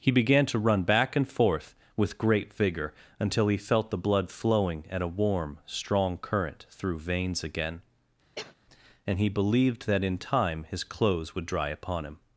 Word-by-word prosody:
He - - +3
began 135 +3 +6
to 120 -3 0
run 105 -2 +3
back 110 +9 +4
and 140 -3 +2
forth - - +1 0.2
with 105 -1 0
great 105 -2 +2
vigor, 85 -8 -1 0.3
until 105 +1 +2
he 100 -1 +3
felt 110 +1 0
the - - -1
blood 95 -1 +1
flowing 100 -7 0
at 95 -1 -3
a - - -1
warm, 90 -5 -1
strong 95 -3 0
current - - -3
through 90 -4 -4
veins 90 +2 -2
again, 80 +2 -5 1.2
and 100 -2 -1
he 105 +1 +3
believed 115 +5 +2
that 100 -3 +2
in 95 -1 -1
time 90 - 0
his 85 +3 -6
clothes 90 -8 -1
would 90 -3 -5
dry 75 -3 -2
upon 80 +2 -5
him. 75 +3 -14
100 Hz, 175 wpm, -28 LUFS, 85-110 Hz, 1.2 s, began